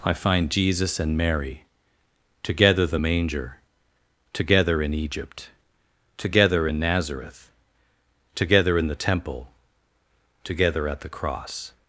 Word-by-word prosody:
I - - +1
find 90 -4 0
Jesus 95 +1 +1
and 80 -1 -2
Mary 80 -5 -3 0.8
together 95 -3 +4
the 80 +1 -3
manger, 80 -5 -2 0.7
together 85 -5 +3
in 75 0 -3
Egypt, 75 -1 -8 0.7
together 90 -6 +3
in 75 -1 -2
Nazareth, 80 -6 -4 0.8
together 95 -3 +4
in 80 -2 0
the 75 - -6
temple, 85 -8 -4 0.9
together 75 - -1
at 75 0 -8
the - - -12
cross. - - -8
85 Hz, 110 wpm, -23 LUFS, 75-90 Hz, 0.9 s, together